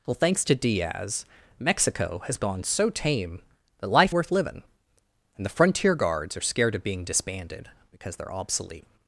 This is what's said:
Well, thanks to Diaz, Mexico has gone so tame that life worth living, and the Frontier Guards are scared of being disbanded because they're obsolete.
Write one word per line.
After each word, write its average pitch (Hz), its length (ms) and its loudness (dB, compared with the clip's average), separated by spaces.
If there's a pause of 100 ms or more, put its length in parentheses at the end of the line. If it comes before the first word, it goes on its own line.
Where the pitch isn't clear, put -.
Well, 127 80 0
thanks 180 300 2
to 143 100 6
Diaz, 98 720 -2 (320)
Mexico 95 640 -2
has - 120 -4
gone 95 260 -4
so - 260 0
tame 107 500 -2 (400)
that 104 100 -6
life 170 260 6
worth 170 200 0
living, 180 320 0 (760)
and 98 80 -4
the - 40 -2
Frontier 185 460 4
Guards 80 400 -2
are - 60 -6
scared 117 340 2
of 92 80 -6
being 90 220 -4
disbanded - 640 -6 (220)
because - 260 -10
they're - 140 -10
obsolete. 90 540 -6 (220)